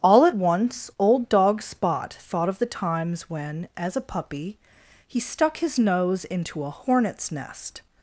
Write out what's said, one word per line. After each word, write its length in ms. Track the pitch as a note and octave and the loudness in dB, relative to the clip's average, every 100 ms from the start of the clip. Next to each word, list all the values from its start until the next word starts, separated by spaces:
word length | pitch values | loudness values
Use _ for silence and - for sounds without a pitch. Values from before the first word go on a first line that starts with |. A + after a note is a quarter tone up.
All 220 | F#3 A3 | 8 8
at 100 | E4+ | 8
once 560 | A3 F3 F3 A#3+ - - - | 4 0 2 0 -2 -14 0
old 320 | G3+ B3+ A#3+ | 4 4 4
dog 320 | G3+ F#3+ G#3+ | 4 4 2
Spot 520 | - - F3+ C#3+ - | -6 -4 -2 -2 -6
thought 360 | - - F3 F3 | -14 -6 -2 -2
of 100 | F#3+ | -2
the 60 | |
times 640 | A#3+ - F3+ E3 E3 E3+ - | -6 -4 -4 -4 -4 -6 -8
when, 380 | D#3+ D3 D#3 F3 - | -10 -8 -10 -12 -8
as 200 | F3 C4 | -6 -6
a 40 | |
puppy, 560 | B3+ - - C#3+ E3+ G#3+ _ _ _ _ _ | -6 -8 -8 -10 -10 -12 _ _ _ _ _
he 140 | B3 | -6
stuck 380 | - - D#4 D#4 | -6 0 0 2
his 200 | E4 - | -2 2
nose 460 | G#3+ F3+ F3+ F#3 | 2 2 0 -2
into 400 | - F#3 E3 D#3 | -4 -6 -6 -6
a 60 | C#3+ | -8
hornet's 600 | - - B3+ G#3+ - - | -8 0 2 2 -4 -8
nest. 520 | D3+ - - - - _ _ | -8 -10 -14 -16 -16 _ _